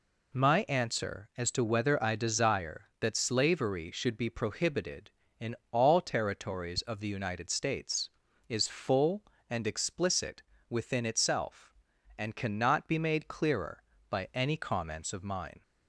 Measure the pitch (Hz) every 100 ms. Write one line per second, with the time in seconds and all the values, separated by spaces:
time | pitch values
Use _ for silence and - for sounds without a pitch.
0 | _ _ _ 127 135 165 - 135 120 -
1 | 92 98 107 - 120 - 113 117 120 143
2 | 110 110 117 110 113 101 80 - _ _
3 | 113 - - 123 147 175 113 92 82 -
4 | 127 110 117 - 110 - 170 127 82 71
5 | - _ _ _ 113 120 _ 117 135 175
6 | - 120 107 101 - 92 87 90 - 107
7 | 104 98 95 90 85 - 139 104 - -
8 | - _ _ _ _ 110 - - - 131
9 | 151 202 _ _ _ 117 107 - - -
10 | 180 - - - _ _ _ 117 - 127
11 | 117 - - 135 73 - - _ _ _
12 | _ - 107 - 117 104 120 147 - 160
13 | 160 156 - - 156 120 80 - _ _
14 | _ 101 95 127 131 156 - 98 82 78
15 | - 98 98 95 80 - _ _